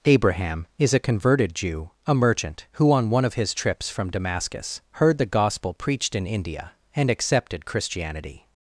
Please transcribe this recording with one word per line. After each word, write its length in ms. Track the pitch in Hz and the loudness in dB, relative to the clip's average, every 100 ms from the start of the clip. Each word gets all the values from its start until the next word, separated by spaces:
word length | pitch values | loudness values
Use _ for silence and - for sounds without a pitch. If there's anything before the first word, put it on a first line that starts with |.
Abraham 600 | - 135 101 87 87 80 82 - | 6 6 6 2 -4 -6 -10 0
is 160 | 143 | 2
a 100 | 135 | 2
converted 480 | - 110 127 135 98 | 2 0 2 2 2
Jew, 380 | 82 92 80 80 _ - | -2 -6 -6 -10 _ 0
a 80 | |
merchant 500 | 135 120 110 80 76 - | 2 4 2 -4 -12 -18
who 200 | - 151 | 2 4
on 200 | 139 113 | 4 2
one 120 | 123 | 2
of 120 | 127 | 0
his 180 | - 104 | 0 -4
trips 380 | - 107 95 - | -2 -2 -2 -6
from 180 | - 95 | -6 -4
Damascus 720 | 92 92 90 - - - - _ | -4 -4 -4 -6 -8 -12 -14 _
heard 260 | - 156 156 | 2 2 2
the 80 | |
Gospel 480 | 110 110 104 - 92 | 0 2 0 0 -8
preached 420 | - - 139 - | -6 -4 -4 -4
in 100 | 107 | -4
India 460 | 92 107 85 76 78 _ _ | -4 -4 -4 -10 -12 _ _
and 160 | - 135 | 0 0
accepted 540 | 113 - 131 - 85 | 0 2 0 0 -12
Christianity. 800 | - 110 - 92 80 78 69 67 _ _ | -6 -6 -4 -6 -6 -8 -12 -16 _ _